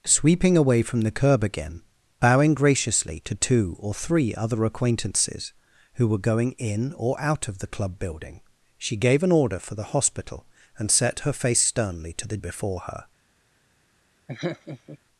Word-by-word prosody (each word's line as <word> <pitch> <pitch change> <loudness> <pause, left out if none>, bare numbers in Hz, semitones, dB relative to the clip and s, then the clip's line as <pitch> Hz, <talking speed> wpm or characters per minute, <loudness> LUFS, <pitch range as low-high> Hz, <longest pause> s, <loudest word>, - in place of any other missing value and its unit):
Sweeping 175 +3 +5
away 130 -7 +5
from 115 +1 -2
the 110 0 0
curb 140 -2 +3
again, 85 -4 -6 0.4
bowing 135 +6 +5
graciously 120 - +2
to - - -8
two 105 -4 +1
or 105 0 -6
three 155 -5 -1
other 110 +1 -2
acquaintances 110 -3 -1 0.4
who 120 - +1
were 110 0 0
going 115 +5 -1
in 120 +3 -5
or 130 -4 -3
out 150 -1 -2
of 100 -3 -10
the 100 - -9
club 100 -5 -8
building, 80 -5 -11 0.4
she - - -5
gave 125 +6 +3
an 185 - +2
order 130 - +2
for 105 - -12
the 105 -3 -10
hospital - - -1 0.3
and 105 - -6
set 120 - +4
her 145 -1 -3
face 120 -2 +2
sternly 85 -9 -1
to - - -8
the 110 - -7
before 90 0 -7
her. - - -13
115 Hz, 160 wpm, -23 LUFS, 100-135 Hz, 0.4 s, Sweeping